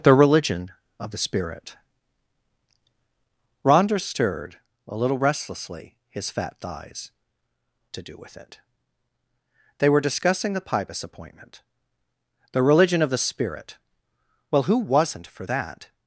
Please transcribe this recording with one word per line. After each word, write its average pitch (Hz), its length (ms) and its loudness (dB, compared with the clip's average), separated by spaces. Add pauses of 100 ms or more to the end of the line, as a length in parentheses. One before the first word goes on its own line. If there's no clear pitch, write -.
The 135 120 10
religion 139 560 4 (280)
of 104 120 -10
the 107 80 -12
spirit! - 580 -8 (1900)
Ronder 170 380 4
stirred, 87 560 -4 (300)
a 107 100 -10
little 127 220 -2
restlessly, 123 760 -4 (140)
his - 220 -10
fat - 280 -8
thighs. 78 520 -14 (800)
To - 100 -14
do 82 140 -18
with - 200 -20
it? - 220 -20 (1200)
They 143 100 2
were 147 120 4
discussing 185 540 -2
the 190 60 -4
Pybus - 440 -6
appointment. - 580 -20 (880)
The 131 140 0
religion 170 380 4
of 143 80 -2
the 127 80 -2
spirit! - 600 -6 (720)
Well, 143 140 2
who 196 140 0
wasn't 143 500 -2
for - 180 -12
that? 95 440 -8 (180)